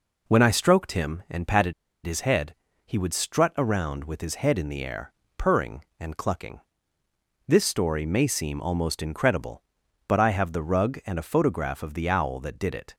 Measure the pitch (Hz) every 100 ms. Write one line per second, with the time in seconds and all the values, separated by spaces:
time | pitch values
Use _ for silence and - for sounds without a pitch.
0 | _ _ _ 113 120 - - 185 - 95
1 | 76 85 - 85 85 104 90 - _ _
2 | 85 80 131 110 73 - _ _ _ 107
3 | 90 - - - 170 - 120 101 78 71
4 | 73 78 82 - 143 113 73 71 65 53
5 | - _ _ - 185 151 62 62 _ _
6 | 82 78 - - - - _ _ _ _
7 | _ _ _ _ - 196 - - 85 78
8 | 78 101 139 - 78 71 87 87 82 -
9 | 78 76 131 87 60 57 _ _ _ _
10 | - 101 110 98 90 82 78 92 110 135
11 | - 85 - 151 151 85 71 67 78 76
12 | 82 92 71 65 71 - 95 62 -